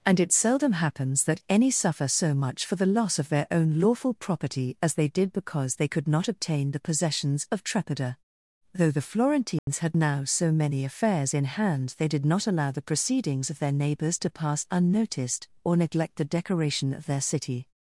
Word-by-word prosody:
And 190 -1 +5
it 175 -1 +2
seldom 260 +5 +5
happens 140 -5 +1
that 160 +2 0
any 220 +7 +5
suffer 170 - +1
so 150 +4 +3
much 135 -2 -2
for 200 - -2
the 190 0 +1
loss 195 -3 +2
of 150 -2 -3
their 145 0 +1
own 160 -2 +2
lawful 235 +5 +2
property 140 -10 -4
as 165 -4 +1
they 155 -3 +2
did 185 +6 0
because 145 -10 -3
they 150 - 0
could 160 +3 -3
not 155 +3 +1
obtain 150 -11 -2
the 150 - -5
possessions 145 -2 0
of 215 -4 -3
trepida. 145 - -3 0.6
Though 170 -4 +3
the 150 -1 -1
Florentines 210 - 0
had 165 -1 -1
now 145 -4 +2
so 160 +4 +2
many 145 -3 0
affairs 145 -1 0
in 140 -1 +1
hand, 140 -5 -2
they 160 - 0
did 150 -2 -2
not 180 +8 +2
allow 155 -9 +1
the 145 +1 -7
proceedings 150 - 0
of 150 - -10
their 145 -2 -1
neighbors 150 +3 0
to 185 - -2
pass 150 -2 -3
unnoticed, 180 - 0 0.2
or 175 0 +2
neglect 165 -1 0
the 155 - -2
decoration 155 -4 -1
of 155 +2 -13
their 140 -2 -2
city. 130 -2 -3
155 Hz, 195 wpm, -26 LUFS, 140-185 Hz, 0.6 s, And